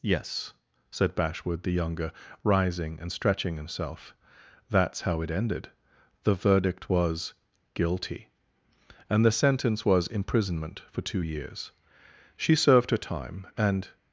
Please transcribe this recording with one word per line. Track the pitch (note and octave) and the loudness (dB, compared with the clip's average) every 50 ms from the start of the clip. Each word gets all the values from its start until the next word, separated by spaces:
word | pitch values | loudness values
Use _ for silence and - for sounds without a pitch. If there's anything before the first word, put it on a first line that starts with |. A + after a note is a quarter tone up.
"Yes," | - G#2+ F#2 D#2+ - - - - - - _ _ _ _ _ _ _ _ | 2 0 0 0 -2 -8 -10 -10 -10 -12 _ _ _ _ _ _ _ _
said | - - G2 F2+ - | -2 0 0 0 0
Bashwood | - E2+ D#2+ E2 - - F2+ E2+ E2+ | -2 -2 -2 -4 -6 -6 -6 -6 -4
the | - F#2 F2 | -2 -2 -2
younger, | F2 E2 E2 E2 D#2+ E2 E2 - - - - - _ _ | 0 -2 -2 -4 -4 -6 -8 -8 -12 -20 -20 -20 _ _
rising | G#2+ G2+ F#2+ F#2 F2+ F2 F2+ E2 D#2+ D#2+ - | 4 4 4 4 2 0 -4 -6 -6 -8 -8
and | - F2 | -10 -10
stretching | - - - G#2+ G2 - - F2+ E2 | -10 0 0 0 0 2 -2 -4 -4
himself, | D#2 D2+ D#2 - - E2+ C#2+ D#2 - - - - _ _ _ - - - - - _ _ | -6 -8 -10 -8 -6 -6 -6 -8 -12 -16 -20 -20 _ _ _ -20 -20 -20 -20 -20 _ _
"that's | _ A2 F#2+ F2+ - - - | _ 2 2 2 2 -2 -4
how | - G2 E2+ D#2+ | -2 -2 0 0
it | E2 D#2+ | -2 -2
ended. | E2 F#2 A#2+ A2 F2 - - - _ _ _ _ _ _ _ _ _ _ _ | -2 -2 -2 -2 -4 -4 -6 -12 _ _ _ _ _ _ _ _ _ _ _
The | G#2+ G2 | 0 0
verdict | F#2 - G2+ G2 G2 F#2 F#2 F2+ - - - | 4 4 4 4 4 4 0 -2 -4 -4 0
was | F#2+ F2+ F2 E2+ D#2+ D#2+ - - - _ _ _ _ _ _ _ _ | 0 2 2 0 -2 -4 -8 -12 -14 _ _ _ _ _ _ _ _
Guilty; | - E2+ E2+ F2+ F#2 - - - - - _ _ _ _ _ _ _ _ _ _ _ _ _ - - - _ | -2 0 0 0 -4 -4 -8 -10 -12 -12 _ _ _ _ _ _ _ _ _ _ _ _ _ -20 -20 -4 _
and | G#2+ G#2+ A2+ | 2 4 4
the | A2+ | 4
sentence | G#2+ - - C#3 C3+ C3 - A#2+ A2 G#2 - | 4 4 2 2 2 2 0 -2 -2 0 2
was | G#2+ F#2+ F2+ E2+ | 4 4 4 2
imprisonment | - A#2 G#2 F#2+ - - A#2 G2+ F#2 E2+ D#2+ D#2 D#2 - - - | 0 -4 -6 -4 0 0 0 0 0 -4 -4 -6 -8 -10 -14 -20
for | - - - | -10 -10 -8
two | - - - F#2+ | -8 -4 -4 -4
years. | E2+ D#2+ D#2 D2+ C2+ - - - - - _ _ _ _ _ _ - - - - - _ _ | -4 -2 -4 -6 -8 -8 -12 -14 -16 -16 _ _ _ _ _ _ -20 -20 -20 -20 -20 _ _
She | - - - D#3 | -6 2 2 2
served | D3+ - D3 C3 B2 A#2 - | 4 6 6 6 6 6 4
her | A2+ | -2
time; | G#2 - - F2 D2 C2 B1 E2+ F#2+ F#2+ - _ | -2 -2 -6 -8 -8 -6 -10 -12 -12 -14 -12 _
and | - G#2+ G2+ G2 F#2+ F#2 - - _ _ _ | 0 0 2 2 0 -4 -6 -16 _ _ _